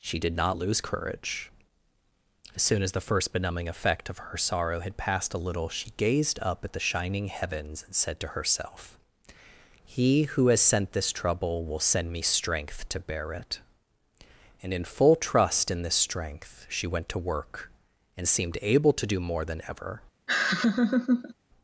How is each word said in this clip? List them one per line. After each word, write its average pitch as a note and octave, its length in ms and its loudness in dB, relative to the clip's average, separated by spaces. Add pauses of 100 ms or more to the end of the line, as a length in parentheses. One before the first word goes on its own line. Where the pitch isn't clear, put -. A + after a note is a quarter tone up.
She - 160 -6
did E2+ 180 0
not F2 220 0
lose F2+ 260 0
courage. - 720 -6 (1040)
As - 80 0
soon G#2 200 4
as F#2+ 100 0
the F#2 80 -2
first - 320 0
benumbing F2 340 -2
effect - 440 0
of F#2 80 -10
her - 200 -10
sorrow E2+ 420 0
had F#2 180 -8
passed - 340 -2
a G2 60 -4
little, E2+ 320 -4
she - 260 -8
gazed C3 460 2
up F#2 220 -2
at - 100 -10
the - 60 -4
shining F#2+ 480 -2
heavens D#2 540 -6
and - 120 -16
said - 260 0
to D#2 160 -6
herself, - 640 -4 (840)
"He C3 420 4
who C3 240 4
has A#2 120 6
sent G2+ 320 4
this - 200 0
trouble E2+ 520 -2
will D#2 160 -4
send E2+ 320 2
me E2+ 80 -4
strength - 720 -2
to F2+ 100 -4
bear D#2 320 -8
it;" - 280 -10 (1000)
and F#2 120 -4
in F2 100 -2
full D3+ 320 6
trust - 540 2
in F2 100 -2
this E2+ 140 -2
strength - 720 -4
she - 200 -6
went E2+ 220 -4
to F#2+ 100 -4
work, E2 520 -6 (460)
and F2 100 -2
seemed E2+ 340 2
able C#3+ 320 4
to - 120 -2
do F#2+ 140 0
more E2+ 240 -2
than D#2+ 240 -6
ever. - 340 -10 (1600)